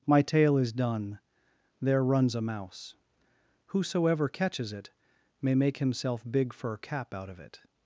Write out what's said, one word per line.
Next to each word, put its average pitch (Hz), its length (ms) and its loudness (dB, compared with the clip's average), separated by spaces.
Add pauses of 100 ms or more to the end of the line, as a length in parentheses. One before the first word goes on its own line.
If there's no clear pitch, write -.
My 147 160 6
tale 151 360 4
is 123 160 2
done, 110 460 -2 (640)
there 135 220 2
runs 131 320 4
a 117 60 -2
mouse; 107 540 -8 (720)
whosoever 165 600 0
catches 127 460 -6
it, 101 160 -14 (520)
may 131 140 2
make 135 220 2
himself 123 520 -2
big 127 240 0
fur 110 240 -8
cap - 360 -10
out 95 160 -10
of 90 100 -14
it. 71 220 -20 (240)